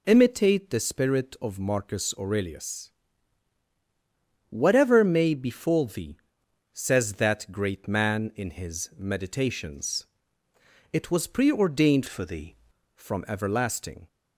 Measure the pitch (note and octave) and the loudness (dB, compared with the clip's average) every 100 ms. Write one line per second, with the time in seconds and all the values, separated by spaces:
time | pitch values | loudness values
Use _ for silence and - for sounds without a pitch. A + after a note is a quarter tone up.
0 | - A#3 B3 B3 G3 G3 G3 A#2 - - | 6 8 6 4 2 2 0 -4 -4 -2
1 | C3 C3+ B2+ - A2+ G2 G2 G2+ - G2+ | 0 0 -2 -10 -10 -6 -4 -4 -4 -6
2 | - - G2 G#2+ F2+ D2 - - - _ | -6 -6 -4 -2 -4 -10 -12 -12 -16 _
3 | _ _ _ _ _ _ _ _ _ _ | _ _ _ _ _ _ _ _ _ _
4 | _ _ _ _ _ A2 D#3 A#3+ C4+ A#3 | _ _ _ _ _ 0 4 4 6 6
5 | G3+ E3 E3 D3 B2+ - - E3 B2+ G#2 | 6 2 2 0 -4 -6 0 0 0 -6
6 | D#2+ D2+ _ _ _ _ _ - - C3 | -12 -14 _ _ _ _ _ -10 0 2
7 | A2 G2 A2 G#2+ - F#2+ G2+ G2 - G#2 | 0 0 0 0 -6 -4 -4 -4 -4 0
8 | G#2+ G#2+ G#2+ - F#2+ - F2+ E2 - - | 0 0 -4 -8 -10 -8 -10 -10 -12 -10
9 | G2 G2 F#2+ - C3 - D#2+ C#2+ - - | -6 -4 -4 -4 -4 -4 -12 0 0 0
10 | - _ _ _ _ _ _ _ _ D#3+ | -8 _ _ _ _ _ _ _ _ -6
11 | - E3+ - - C#4+ C4 F#3+ C#3 D#3 C#3 | -2 -2 -2 2 2 4 0 4 4 4
12 | B2 - F2+ E2 D#2 _ _ _ _ _ | 0 -8 -8 -8 -10 _ _ _ _ _
13 | - G2 E2+ G2+ G2+ A2 A#2+ - - D#2+ | -6 -6 -6 -6 -2 -2 -2 -4 -10 -16
14 | E2+ _ _ | -20 _ _